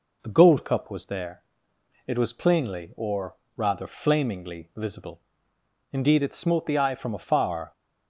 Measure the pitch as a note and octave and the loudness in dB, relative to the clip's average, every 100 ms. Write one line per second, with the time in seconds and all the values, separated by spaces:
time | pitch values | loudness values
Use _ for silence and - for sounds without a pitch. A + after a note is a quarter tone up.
0 | _ _ A2 G2 F3 C#3+ - A2+ - G2 | _ _ -2 8 8 8 0 -4 -4 -10
1 | - G2 F2 F2+ _ _ _ _ _ _ | -8 -6 -8 -12 _ _ _ _ _ _
2 | - A#2+ A#2 - F3 F3 A#2+ F2+ F2 - | -6 -2 -2 0 2 2 0 -8 -12 -8
3 | G#2+ G2+ F#2 - _ - G#2+ G2 - - | -4 -4 -6 -12 _ -2 -2 -2 -6 -4
4 | D3+ D3+ C3 F#2 F2 E2+ E2 - G#2+ - | 0 0 0 -6 -10 -12 -12 -8 -6 -6
5 | F2 E2 _ _ _ _ _ _ _ C3+ | -12 -14 _ _ _ _ _ _ _ -2
6 | C3 D3+ C#3 - E3+ E3+ D#3+ C#3+ C3+ C3 | 2 2 0 -2 0 0 0 -2 -2 -4
7 | A#2+ G#2 - D3 G#2+ E2+ D#2+ _ _ _ | -8 -8 -2 0 0 -4 -8 _ _ _